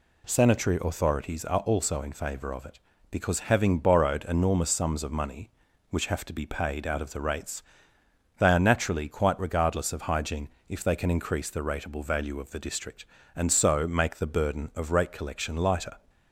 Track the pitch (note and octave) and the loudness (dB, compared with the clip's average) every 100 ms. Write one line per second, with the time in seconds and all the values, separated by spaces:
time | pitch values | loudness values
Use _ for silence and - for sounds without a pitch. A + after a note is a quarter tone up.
0 | _ _ - - A#2+ A2 - F2 E2 - | _ _ -4 4 6 4 2 0 0 2
1 | D#2+ C#2+ - D#2+ D2+ F#2+ - G#2 - D2+ | 2 2 -2 -8 -2 -2 2 0 0 -4
2 | C#2+ - D2 C#2 C#2 C2 C2 - _ _ | -6 -6 -6 -6 -6 -8 -10 -20 _ _
3 | _ F2 - F2+ - A2 G#2 F2 F#2 F2 | _ -6 -2 -4 2 4 4 4 6 6
4 | D2 D2 - E2+ F#2 F#2+ E2 - E2 D2+ | 4 0 0 2 4 2 2 0 0 -2
5 | D2 D2+ D2 C2 A2+ _ _ _ _ F#2 | -2 -4 -4 -8 -16 _ _ _ _ -4
6 | - - - E2+ D2+ - D#2+ C#2+ D#2 D2 | -2 -4 -4 -8 -8 -4 -2 -2 -4 -4
7 | D2 D2 D2+ D2 - - _ _ _ _ | -6 -6 -4 -4 -6 -14 _ _ _ _
8 | _ _ _ _ F#2+ F2 G2 A#2+ - E2 | _ _ _ _ 6 8 6 4 2 -2
9 | D#2 - G2 F2 F2+ E2+ E2 D#2 - D#2+ | -4 0 2 2 -2 2 2 0 -6 -6
10 | - D#2 D2+ D2+ C#2+ _ _ F#2+ - E2+ | -2 -2 -2 -6 -8 _ _ -4 -2 0
11 | F#2 E2+ - D#2 - E2+ D2+ D2 D2+ D2+ | 2 0 0 -4 -2 -6 -4 -6 -6 -10
12 | D2 D2+ D2 C#2+ C2+ D2+ D2+ - - - | -4 -2 -2 -8 -8 -8 -8 -8 -10 -16
13 | - - - - E2+ - F#2+ D2 E2+ E2+ | -20 -20 -16 -4 2 4 4 4 2 0
14 | E2 - D2+ E2 D2 D2 D2 - D#2 F2 | 0 -2 -2 0 0 -2 -6 -8 0 2
15 | F2+ - D2+ - - D#2+ F#2 F2+ - - | 0 -6 -10 -6 -6 0 0 0 -4 -14
16 | _ _ _ | _ _ _